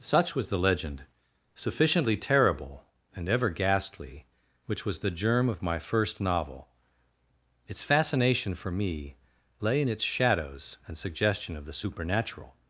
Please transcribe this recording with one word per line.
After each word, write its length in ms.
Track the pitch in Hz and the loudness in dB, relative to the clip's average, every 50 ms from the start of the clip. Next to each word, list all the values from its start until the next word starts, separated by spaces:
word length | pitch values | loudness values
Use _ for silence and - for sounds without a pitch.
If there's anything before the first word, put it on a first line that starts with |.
| - | 0
Such 300 | - - 156 180 - - | 4 4 4 4 4 -2
was 140 | 135 104 | -4 -2
the 100 | - 101 | 0 0
legend, 460 | 87 90 95 92 82 - 76 71 69 - _ _ _ _ _ _ _ _ _ _ | 2 4 4 4 2 -2 -8 -8 -10 -14 _ _ _ _ _ _ _ _ _ _
sufficiently 600 | - - 113 - - 160 160 - 180 139 117 107 | -6 -6 -6 0 2 2 2 4 2 2 2 -2
terrible, 720 | 98 - - 135 139 127 98 82 71 69 67 69 73 _ _ _ _ _ _ _ | -2 0 2 4 6 6 4 4 0 -6 -12 -12 -16 _ _ _ _ _ _ _
and 120 | 95 85 87 | -6 -2 0
ever 220 | 107 127 127 101 | 0 2 0 -2
ghastly, 760 | 80 - 95 95 98 95 - - - - 73 65 67 76 - _ _ _ _ _ _ _ _ | 0 0 2 2 4 2 0 -4 -10 -12 -14 -14 -14 -16 -20 _ _ _ _ _ _ _ _
which 200 | - 107 - - | -6 -6 -4 -2
was 140 | 107 92 - | -6 -4 -2
the 100 | - 101 | -4 -4
germ 380 | 85 82 101 110 120 123 127 123 | -2 0 0 2 2 2 2 0
of 120 | 104 80 | 0 -2
my 200 | 92 87 85 80 | -2 -2 -2 -2
first 400 | - - - 113 107 - - - | -2 -2 0 0 0 0 -2 -2
novel. 480 | 98 92 90 85 76 69 67 65 - _ _ _ _ _ _ _ _ _ _ _ _ _ _ _ _ _ _ _ _ | 0 0 2 0 0 -4 -10 -16 -18 _ _ _ _ _ _ _ _ _ _ _ _ _ _ _ _ _ _ _ _
Its 160 | - 104 - | -12 -10 -10
fascination 720 | - - 143 151 156 - - 131 123 127 123 - - 101 90 | 2 2 4 4 4 2 2 4 4 4 4 2 0 -4 -4
for 160 | - - 95 | -4 -4 -4
me 460 | 87 98 104 92 82 76 71 69 - _ _ _ _ _ _ _ _ _ | -2 0 -2 -2 -2 -4 -8 -10 -14 _ _ _ _ _ _ _ _ _
lay 180 | 104 107 127 147 | -2 0 2 2
in 80 | 147 127 | 2 0
its 160 | 110 107 - | -2 -2 -2
shadows 720 | - - - 127 123 107 85 76 69 69 69 - - - _ _ | -4 0 2 4 4 4 4 0 -6 -10 -12 -14 -16 -18 _ _
and 120 | - 82 - | -10 -10 -6
suggestion 580 | - 95 80 - 113 107 101 - - - 82 | -6 -6 -2 2 2 2 2 0 -4 -8 -8
of 80 | 76 71 | -8 -8
the 80 | 73 | -6
supernatural. 840 | 73 - - 101 - - 82 85 92 110 117 - - - - - _ _ _ | -6 -4 -4 -4 -4 -4 -4 0 0 0 0 -2 -8 -12 -16 -18 _ _ _